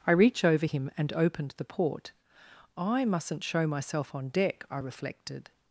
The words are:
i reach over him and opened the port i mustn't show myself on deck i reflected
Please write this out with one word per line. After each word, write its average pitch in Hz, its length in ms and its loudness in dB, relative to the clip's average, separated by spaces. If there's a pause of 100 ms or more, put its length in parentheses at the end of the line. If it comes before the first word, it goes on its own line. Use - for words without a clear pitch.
i 175 40 4
reach 196 320 6
over 160 220 4
him 143 320 -2
and 147 160 0
opened 160 440 0
the - 80 -8
port - 480 -4 (640)
i 226 280 -2
mustn't 180 400 -2
show 165 220 0
myself 147 480 -4
on 135 140 -6
deck 185 420 -2
i 143 80 -6
reflected 135 760 -10 (200)